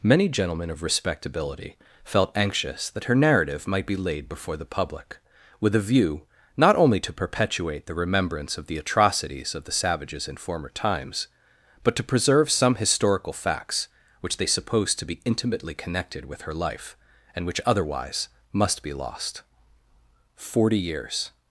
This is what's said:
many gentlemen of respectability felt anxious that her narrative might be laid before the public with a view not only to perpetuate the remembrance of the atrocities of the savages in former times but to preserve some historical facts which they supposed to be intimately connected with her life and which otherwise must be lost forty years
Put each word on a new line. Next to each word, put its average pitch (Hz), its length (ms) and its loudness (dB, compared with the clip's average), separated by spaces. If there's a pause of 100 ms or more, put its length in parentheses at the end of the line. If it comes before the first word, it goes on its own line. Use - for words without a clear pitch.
many 170 260 6
gentlemen 85 420 -2
of 78 100 -8
respectability 78 920 -4 (280)
felt - 320 2
anxious - 540 -2
that - 140 -8
her 123 100 2
narrative 110 540 4
might 95 180 0
be 101 100 -2
laid 80 320 -4
before 85 300 -6
the 82 80 -8
public - 540 -6 (400)
with 107 160 4
a 110 40 6
view 101 420 2 (360)
not 175 180 6
only 131 240 6
to - 140 -6
perpetuate 85 720 -2
the 85 80 -8
remembrance 85 640 -2
of 78 80 -12
the 78 140 -6
atrocities 76 760 2
of 76 120 -8
the - 60 -8
savages 76 560 -2
in 71 100 -10
former 80 320 -8
times 78 580 -4 (560)
but 120 120 2
to 120 80 -2
preserve 143 460 4
some 127 260 4
historical 98 580 2
facts - 560 -4 (320)
which - 160 -6
they 95 100 0
supposed - 500 0
to - 80 -8
be 87 180 -8
intimately 110 520 -2
connected 87 500 -6
with - 160 -12
her 78 120 -10
life - 440 -6 (380)
and 87 100 -4
which 87 180 -4
otherwise 73 680 -2 (220)
must 101 300 2
be 71 120 -8
lost - 500 -8 (920)
forty 110 440 2
years 82 520 -6 (200)